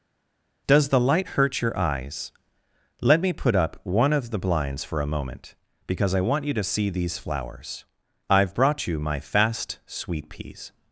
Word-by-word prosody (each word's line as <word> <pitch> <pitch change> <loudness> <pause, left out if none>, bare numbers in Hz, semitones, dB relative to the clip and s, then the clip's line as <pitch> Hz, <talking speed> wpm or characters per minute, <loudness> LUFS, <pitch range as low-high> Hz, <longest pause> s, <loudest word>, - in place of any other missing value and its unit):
"Does 145 0 +6
the 135 -2 +4
light 150 +9 +2
hurt 135 -5 +1
your 115 -1 -1
eyes? 70 -6 -3 0.7
Let 155 - +6
me 185 +1 0
put 120 -9 0
up 80 -5 0
one 115 +10 +2
of 130 -6 -1
the 105 - -2
blinds 75 -7 -2
for 75 - -3
a 70 - -3
moment, 70 -4 -6 0.3
because 95 +1 0
I 95 - +2
want 140 +10 0
you 145 - -1
to 110 - -1
see 105 +2 0
these 90 -2 -3
flowers. 70 -5 -7 0.5
I've 95 -1 +4
brought 140 +4 +2
you 80 -3 -2
my 75 -1 -3
fast 110 +8 0
sweet 75 -3 -6
peas." - - -13
95 Hz, 175 wpm, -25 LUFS, -, 0.7 s, Does